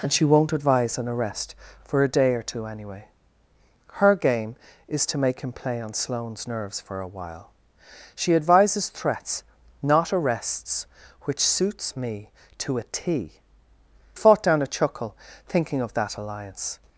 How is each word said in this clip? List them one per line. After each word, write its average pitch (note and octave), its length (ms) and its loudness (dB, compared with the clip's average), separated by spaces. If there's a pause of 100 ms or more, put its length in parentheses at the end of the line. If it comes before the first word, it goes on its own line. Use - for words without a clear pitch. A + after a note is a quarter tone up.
And D3 100 -2
she - 140 2
won't D3+ 280 4
advise C3+ 440 2
an A#2+ 100 -4
arrest A#2+ 480 -6 (300)
for C#3 180 2
a C#3 60 2
day C3 240 4
or A#2 80 -2
two A2 240 -8
anyway. G#2 440 -12 (840)
Her G3+ 220 4
game A#2+ 400 0 (320)
is D3 200 -2
to - 100 -4
make C3 240 0
him B2+ 100 -6
play B2 280 -6
on A2 140 -10
Sloane's A#2 540 -6
nerves A2 340 -6
for G2 180 -8
a F#2+ 80 -6
while. F2+ 440 -12 (640)
She E3+ 200 2
advises F3+ 540 4
threats, - 540 -6 (380)
not D3+ 300 4
arrests - 760 -2 (360)
which - 160 -4
suits - 560 -2
me, A2+ 340 -6 (300)
to C3 180 -2
a A2+ 140 -4
T!" B2+ 500 -4 (720)
Fought G#3+ 300 6
down D#3 200 4
a C3 40 0
chuckle, - 480 -2 (320)
thinking D3+ 340 0
of A#2 120 -2
that G#2+ 240 -2
alliance. G#2 640 -10 (200)